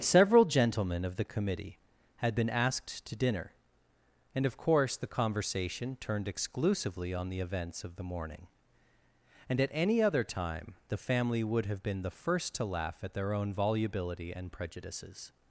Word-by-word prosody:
Several 205 +6 +10
gentlemen 110 - +2
of 90 0 -5
the - - +1
committee 100 -6 -4 0.4
had 120 -1 0
been 115 0 +2
asked 120 +2 0
to - - -8
dinner, 110 -7 -1 0.8
and 135 0 +2
of 125 - -6
course 145 -6 +4
the - - -6
conversation 105 +1 -2
turned 105 -1 -3
exclusively 100 - -1
on 90 0 -4
the 95 0 -5
events 90 -2 -5
of 85 +1 -11
the 90 -2 -8
morning; 80 -4 -8 1.0
and 130 +1 +1
at 135 - +3
any 190 +10 +3
other 210 - +4
time 85 -6 -6 0.2
the - - -2
family 120 -2 +1
would 110 -1 0
have 100 -2 -5
been 100 -2 -3
the 95 - -3
first 170 - -2
to 120 - -1
laugh 85 -4 -3
at 95 - -7
their 100 +1 -2
own 100 -1 -1
volubility 100 -4 -1
and 90 0 -9
prejudices. - - -10
105 Hz, 165 wpm, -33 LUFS, 90-125 Hz, 1.0 s, Several